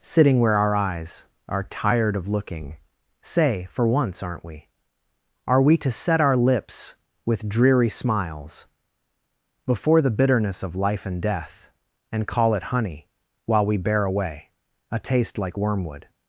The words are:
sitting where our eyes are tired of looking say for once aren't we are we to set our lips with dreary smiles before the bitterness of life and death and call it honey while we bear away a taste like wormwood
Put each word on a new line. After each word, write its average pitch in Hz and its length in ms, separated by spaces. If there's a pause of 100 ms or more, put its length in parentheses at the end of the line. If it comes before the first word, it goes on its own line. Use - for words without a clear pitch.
sitting 139 360
where 113 180
our 104 180
eyes 90 500 (220)
are 98 160
tired 107 520
of 92 120
looking 80 500 (440)
say 110 480
for 120 180
once 113 360
aren't 87 200
we 78 240 (800)
are 131 140
we 151 160
to 135 140
set 165 280
our 139 160
lips 123 600 (280)
with 110 240
dreary 120 420
smiles 85 760 (1000)
before 151 340
the 135 80
bitterness 113 540
of 87 120
life 98 300
and 90 160
death 92 480 (420)
and 110 160
call 113 280
it 98 80
honey 98 440 (380)
while 107 200
we 107 120
bear 104 260
away 95 460 (420)
a - 80
taste 123 380
like 95 220
wormwood 98 500 (220)